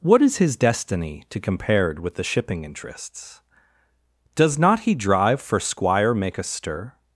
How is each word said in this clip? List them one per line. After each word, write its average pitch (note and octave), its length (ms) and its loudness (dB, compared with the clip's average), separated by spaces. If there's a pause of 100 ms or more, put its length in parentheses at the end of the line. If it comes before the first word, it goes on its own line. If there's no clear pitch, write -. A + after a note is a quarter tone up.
What A3+ 200 6
is C#4 140 4
his D#3 180 2
destiny F2 720 -2
to G#2+ 100 -6
compared F#2 600 0
with F2 160 -6
the F#2 80 -6
shipping F#2 400 -4
interests? - 800 -16 (920)
Does D#3 240 2
not G3 240 4
he A3 140 0
drive G2+ 440 2
for - 200 -2
Squire G2+ 560 0
Make G2 240 -4
a F#2 40 -8
stir? F2 500 -10 (220)